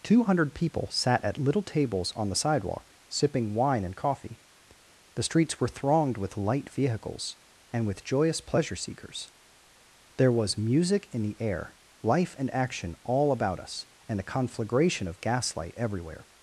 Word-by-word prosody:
Two 230 Hz, +4 st, +7 dB
hundred 170 Hz, -, +3 dB
people 165 Hz, -2 st, -2 dB
sat 125 Hz, -3 st, +3 dB
at 105 Hz, +7 st, -2 dB
little 145 Hz, +9 st, +2 dB
tables 115 Hz, -, 0 dB
on 110 Hz, -3 st, -2 dB
the 90 Hz, -, -3 dB
sidewalk, 150 Hz, -2 st, +1 dB, 0.2 s
sipping 125 Hz, -8 st, +1 dB
wine 125 Hz, -3 st, +3 dB
and 95 Hz, +1 st, -7 dB
coffee; 115 Hz, -5 st, -3 dB, 0.8 s
the -, -, -1 dB
streets 165 Hz, -2 st, +3 dB
were 125 Hz, -, +2 dB
thronged 140 Hz, -1 st, +2 dB
with 95 Hz, +1 st, -6 dB
light 110 Hz, +8 st, -1 dB
vehicles 125 Hz, -5 st, -3 dB, 0.4 s
and 115 Hz, -1 st, 0 dB
with 100 Hz, 0 st, -4 dB
joyous 155 Hz, +4 st, +2 dB
pleasure 125 Hz, -, 0 dB
seekers; -, -, -8 dB, 0.8 s
there 130 Hz, -1 st, +7 dB
was 110 Hz, -5 st, +2 dB
music 170 Hz, -, +2 dB
in 115 Hz, -3 st, -3 dB
the 105 Hz, 0 st, -4 dB
air, 105 Hz, -5 st, -4 dB, 0.3 s
life 170 Hz, 0 st, +2 dB
and 130 Hz, -2 st, -1 dB
action 130 Hz, -10 st, -2 dB
all 140 Hz, +3 st, +3 dB
about 125 Hz, -, 0 dB
us, -, -, -8 dB, 0.2 s
and 105 Hz, -4 st, -2 dB
a 95 Hz, -, -11 dB
conflagration 125 Hz, -, +1 dB
of 80 Hz, -, -11 dB
gaslight 110 Hz, -8 st, -1 dB
everywhere! 95 Hz, -9 st, -6 dB
125 Hz, 160 wpm, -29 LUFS, 105-145 Hz, 0.8 s, Two